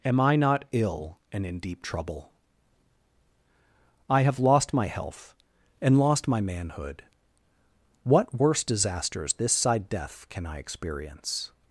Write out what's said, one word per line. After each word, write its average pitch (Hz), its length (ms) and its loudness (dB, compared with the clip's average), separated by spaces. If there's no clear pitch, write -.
Am 127 160 2
I 139 160 4
not 139 360 2
ill 82 480 -2
and 101 140 -4
in 90 140 -8
deep 87 240 -8
trouble? 80 480 -8
I 135 120 4
have 131 180 2
lost 135 340 4
my 127 140 0
health - 480 -10
and 135 180 6
lost 143 260 2
my 117 140 0
manhood. 85 640 -6
What 131 360 2
worse 147 240 2
disasters 95 680 -2
this 113 200 0
side 117 360 0
death - 400 -10
can 87 160 -8
I 78 140 -8
experience? 73 920 -10